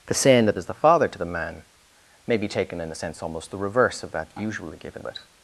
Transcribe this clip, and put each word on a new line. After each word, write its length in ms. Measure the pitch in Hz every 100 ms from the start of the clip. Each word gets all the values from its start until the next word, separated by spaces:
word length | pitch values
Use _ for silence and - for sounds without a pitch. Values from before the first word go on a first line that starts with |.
| -
The 60 |
saying 320 | - 139 127 107
that 120 | 95
is 80 | -
the 80 |
father 340 | - 151 170 104
to 100 | -
the 80 | 87
man 360 | 85 82 80 - _ _ _ _ _ -
may 100 | 117
be 120 | 101
taken 320 | 110 92 87
in 100 | 80
a 40 |
sense 280 | 80 87 78
almost 280 | 85 80 -
the 80 | 98
reverse 460 | 98 117 110 -
of 80 | 87
that 160 | 82 80 -
usually 420 | 107 95 87 82
given 280 | - - 60
it. 120 | - - _